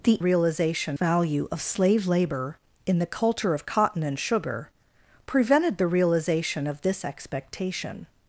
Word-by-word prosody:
The 230 -2 +5
realization 165 -3 +1
value 165 -2 +1
of 165 - -4
slave 195 +1 +2
labor, 155 -6 -1 0.3
in 185 -2 +2
the 175 - +1
culture 225 -2 0
of 145 - -5
cotton 215 -6 +1
and 140 -2 -3
sugar, 225 +8 -2 0.6
prevented 275 - +3
the 185 - +2
realization 165 -3 +1
of 145 0 -6
this 190 0 -1
expectation. 140 +6 -7
175 Hz, 140 wpm, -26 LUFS, 155-190 Hz, 0.6 s, The